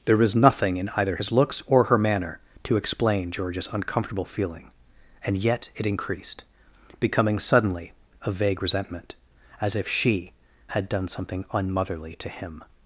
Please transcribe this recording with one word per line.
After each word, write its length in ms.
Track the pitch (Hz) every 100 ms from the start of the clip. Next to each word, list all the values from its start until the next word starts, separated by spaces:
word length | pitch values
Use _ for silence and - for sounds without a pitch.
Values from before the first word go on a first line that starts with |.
There 120 | - 110
was 180 | 113
nothing 420 | 113 135 - 98 90
in 120 | 98
either 220 | - 98
his 160 | 87 104
looks 300 | 113 143 - -
or 180 | 131 113
her 120 | 117
manner 420 | 107 101 85 67 - -
to 140 | - 107
explain 540 | - - 113 101 87
George's 360 | 87 90 90 -
uncomfortable 540 | 107 - - - 98
feeling; 460 | 87 - 92 82 - _ - - - -
and 120 | - 98
yet 320 | 110 120 -
it 100 | - 104
increased, 580 | 101 - 95 - - - _ - _ - -
becoming 400 | 117 - 107 104
suddenly 540 | - 127 107 87 85 - _ _
a 80 | -
vague 320 | 95 101 92
resentment, 540 | 92 95 98 87 - - _ _ - -
as 140 | 104
if 120 | 104 -
she 460 | - 127 101 85 _ _ _ -
had 200 | 107 98
done 180 | 98 92
something 380 | - 95 95 -
unmotherly 600 | 104 95 95 95 85 80 -
to 120 | -
him. 340 | - 90 78 - _